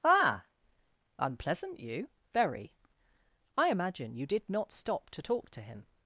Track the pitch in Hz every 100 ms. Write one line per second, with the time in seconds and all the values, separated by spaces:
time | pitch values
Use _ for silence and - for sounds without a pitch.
0 | 311 392 151 101 - _ _ _ _ _
1 | _ - 135 120 139 170 381 349 117 123
2 | 269 _ _ 233 196 - - _ _ _
3 | _ _ _ _ _ - 339 202 185 -
4 | 113 117 139 214 - 208 202 - - 196
5 | - - - 240 - - 107 113 - _